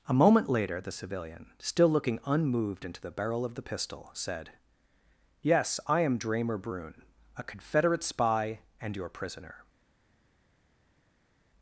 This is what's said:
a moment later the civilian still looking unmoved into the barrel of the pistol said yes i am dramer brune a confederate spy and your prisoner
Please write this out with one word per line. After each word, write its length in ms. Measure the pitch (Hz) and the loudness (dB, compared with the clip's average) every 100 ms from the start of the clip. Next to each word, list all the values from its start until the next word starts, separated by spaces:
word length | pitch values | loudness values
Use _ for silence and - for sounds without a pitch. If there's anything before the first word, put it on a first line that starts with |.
| - | 2
a 60 | |
moment 360 | 127 175 220 143 | 6 8 8 6
later 320 | 120 98 90 | 0 0 -4
the 100 | 92 | -6
civilian 600 | - 92 95 80 85 - _ | -10 -8 -8 -8 -12 -18 _
still 300 | - - 170 | -4 4 6
looking 300 | 151 - 113 | 6 0 -4
unmoved 600 | - 151 151 120 107 95 | 0 0 2 0 0 -4
into 160 | 90 87 | -10 -10
the 100 | - | -10
barrel 340 | 110 107 117 | -4 -2 -2
of 80 | 123 | -4
the 80 | 120 | -8
pistol 480 | - 95 - - - | -8 -8 -6 -10 -14
said 380 | - - 85 76 - _ _ _ _ _ _ _ _ | -10 -6 -6 -8 -20 _ _ _ _ _ _ _ _
yes 360 | 143 160 - - | 2 2 2 -6
i 160 | - 160 | 0 2
am 160 | 156 120 | 2 0
dramer 400 | 110 110 117 107 | 0 -2 -2 -4
brune 460 | 92 90 80 - - _ _ - | -4 -8 -8 -14 -20 _ _ -14
a 60 | |
confederate 600 | - 101 - - 170 170 | -12 -16 0 2 2 0
spy 580 | - - 117 110 110 110 _ _ | -4 0 2 2 0 -8 _ _
and 140 | 107 | -8
your 140 | 98 85 | -6 -8
prisoner 540 | - 92 - 82 - - _ _ _ _ _ _ _ _ _ _ _ _ _ _ _ _ _ _ _ | -8 -10 -8 -16 -18 -20 _ _ _ _ _ _ _ _ _ _ _ _ _ _ _ _ _ _ _